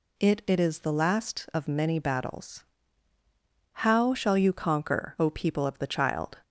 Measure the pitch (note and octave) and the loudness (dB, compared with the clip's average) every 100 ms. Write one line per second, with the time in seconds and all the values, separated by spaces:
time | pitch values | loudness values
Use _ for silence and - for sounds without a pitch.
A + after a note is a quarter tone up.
0 | _ _ G3+ G#3 - F3+ E3+ D#3 D#3 D3+ | _ _ 2 2 2 2 2 0 -2 0
1 | D#3+ G#3+ - - - D#3+ D3 D3 D#3+ D#3+ | 2 0 -2 -10 -6 -6 -2 0 0 0
2 | D3 C3 - - - - _ _ _ _ | -2 -2 -4 -10 -14 -18 _ _ _ _
3 | _ _ _ _ _ _ _ - A3 A3+ | _ _ _ _ _ _ _ -2 2 4
4 | B3 B3+ G#3+ G3 F#3+ - E3+ D3+ - - | 2 0 2 4 4 2 0 -2 0 -4
5 | - - D#3+ - E3 D3+ C#3 - C#3 - | -4 -2 -2 0 -4 0 -4 -4 -6 -2
6 | C3+ D#2+ - - _ | -2 -2 -8 -12 _